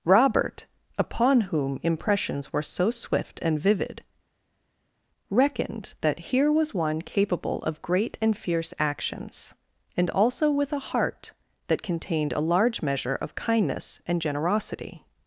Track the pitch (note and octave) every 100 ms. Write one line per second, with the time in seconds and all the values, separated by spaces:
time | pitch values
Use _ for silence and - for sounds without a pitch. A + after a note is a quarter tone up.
0 | D#3+ G3 C4+ - - - - _ _ -
1 | - - B3 C4 F#3 D#3 C#3 C3+ E3+ D#3+
2 | - G3+ - C#3+ - D3 D3+ - F#3+ A#3+
3 | - - - - E3 D#3 F3+ G3 - -
4 | _ _ _ _ _ _ _ _ _ _
5 | _ _ _ G3 C#4+ - - - - -
6 | D#3 - - B3+ D4 D4+ D#4 F#3+ D#3 D#3
7 | - - G3+ F3+ - - - D#3 - F3+
8 | A3 - A3 G#3 - E3 E3 - D3+ D3
9 | - - - - - - _ _ _ -
10 | F3+ - A#3 - D4+ C#4+ C#4+ C#4+ - A#3+
11 | C#3+ - - _ _ _ - D#3+ - E3+
12 | - D#3+ D3 - D#3+ F3 A#3 A3+ F3 C#3
13 | B2+ C3+ - - - A3+ E3 F3 - -
14 | - F3 D#3 C#3+ E3 G#3+ - - - -
15 | _ _